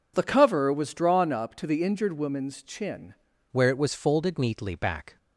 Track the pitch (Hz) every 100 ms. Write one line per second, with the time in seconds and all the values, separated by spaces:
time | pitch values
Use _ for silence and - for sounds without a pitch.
0 | _ - - 254 285 165 139 143 147 -
1 | 170 185 170 120 113 - 156 156 180 208
2 | 208 151 147 139 135 135 - - 196 107
3 | 87 - _ _ _ 127 127 131 143 -
4 | 151 151 180 160 120 110 101 85 101 80
5 | - _ _